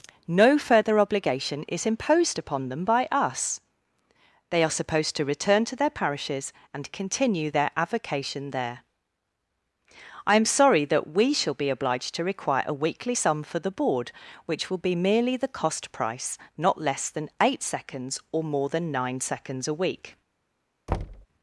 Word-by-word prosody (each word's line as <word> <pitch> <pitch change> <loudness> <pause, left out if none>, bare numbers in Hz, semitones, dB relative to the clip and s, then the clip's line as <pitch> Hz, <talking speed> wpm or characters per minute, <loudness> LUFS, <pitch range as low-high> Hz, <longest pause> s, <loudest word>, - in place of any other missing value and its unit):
No 215 +12 +7
further 220 -6 +5
obligation 170 -9 +1
is 175 -1 -4
imposed 300 - +3
upon 140 -4 -5
them 135 +7 -6
by 230 +5 +3
us. 280 - 0 0.9
They 170 -2 +3
are 160 - +2
supposed 155 -1 0
to 155 - -1
return 200 +10 +3
to 260 - -6
their 290 +3 +2
parishes 145 - -4 0.2
and 140 0 -10
continue 195 - -1
their 145 -1 +2
avocation 150 - -3
there. 125 -2 -5 1.4
I 205 - +7
am 220 +1 +5
sorry 260 - +6
that 150 0 +1
we 215 - +3
shall 155 - +1
be 140 -1 -2
obliged 125 -1 -2
to 170 - -3
require 150 -8 -1
a 155 - -3
weekly 160 - -3
sum 155 -10 +1
for 170 +3 -5
the 195 +2 -4
board 185 - -1 0.3
which 160 +1 -3
will 185 - -2
be 180 +1 -1
merely 225 +8 +2
the 270 +1 -3
cost 160 -9 -4
price 115 +3 -4 0.2
not 175 +3 +1
less 140 -3 -2
than 155 -2 -7
eight 245 +6 +3
seconds 135 -1 -5
or 160 0 -1
more 140 -2 -1
than 165 0 -3
nine 125 0 -3
seconds 130 +1 -5
a 155 - -1
week. 180 +4 -4
160 Hz, 160 wpm, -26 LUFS, 140-215 Hz, 1.4 s, No